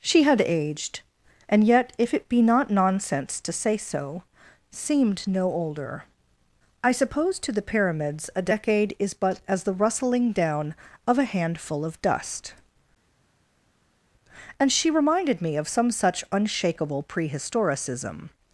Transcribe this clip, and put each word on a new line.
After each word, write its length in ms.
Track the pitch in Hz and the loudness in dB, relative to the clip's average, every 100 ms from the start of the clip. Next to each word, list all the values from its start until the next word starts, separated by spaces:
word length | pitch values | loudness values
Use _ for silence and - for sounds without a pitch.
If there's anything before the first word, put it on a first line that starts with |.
She 220 | - 339 | 4 4
had 180 | 294 240 | 6 4
aged, 600 | - 165 151 151 - - _ _ _ _ - | 2 0 -2 -6 -10 -12 _ _ _ _ 2
and 140 | 208 | 4
yet, 300 | 214 240 240 - | 6 6 4 -2
if 160 | 233 | 0
it 160 | - - | 0 0
be 120 | 240 | 4
not 300 | 226 240 233 | 4 4 2
nonsense 680 | 196 185 190 - 139 139 - | 2 2 0 -2 -4 -4 -8
to 100 | - | -8
say 260 | - 226 214 | -4 -2 -2
so, 460 | - 143 139 170 _ _ - _ _ | -4 -8 -8 -12 _ _ -20 _ _
seemed 540 | - - 294 233 190 | -12 -2 2 2 0
no 200 | - 190 185 | -2 0 0
older. 580 | 160 160 151 131 - - _ _ _ _ _ _ _ | -2 -4 -6 -8 -10 -14 _ _ _ _ _ _ _
I 80 | 247 | 0
suppose 480 | 254 262 294 339 381 | 2 0 0 -2 -2
to 120 | - | -4
the 100 | 208 | -4
Pyramids 680 | - 220 185 156 147 151 - | -2 0 0 0 -4 -6 -6
a 60 | - | -6
decade 540 | 175 214 - 208 208 - | -2 -2 2 2 0 -2
is 140 | 202 | -4
but 260 | - 190 - - | 0 -2 -2 -4
as 160 | 185 | -2
the 100 | - | -2
rustling 580 | 185 214 - 254 247 240 | 0 0 0 0 0 0
down 440 | 196 165 151 151 - - - - | 0 0 0 -4 -8 -20 -8 0
of 100 | 247 | 2
a 80 | |
handful 580 | 262 185 165 165 - 147 | 2 -2 -2 -4 -6 -6
of 180 | 160 - | -6 -2
dust. 520 | 190 - - - - - _ _ _ _ _ _ _ _ _ _ _ _ _ _ _ _ _ - - - | 0 0 -4 -12 -14 -20 _ _ _ _ _ _ _ _ _ _ _ _ _ _ _ _ _ -20 -20 0
And 120 | 277 | 2
she 200 | - 330 | 2 2
reminded 500 | 311 294 349 330 175 | 2 2 2 0 0
me 160 | 170 147 | 0 -2
of 120 | 151 | -2
some 220 | - 240 | 0 0
such 340 | 220 185 - - | 2 0 0 -4
unshakable 720 | 196 214 - 175 165 151 139 | -2 0 0 -2 0 -4 -4
prehistoricism. 1300 | 143 180 160 139 - 233 185 139 - 123 123 - 160 _ _ | -4 -4 -4 -6 -4 -2 0 -2 -6 -8 -8 -10 -16 _ _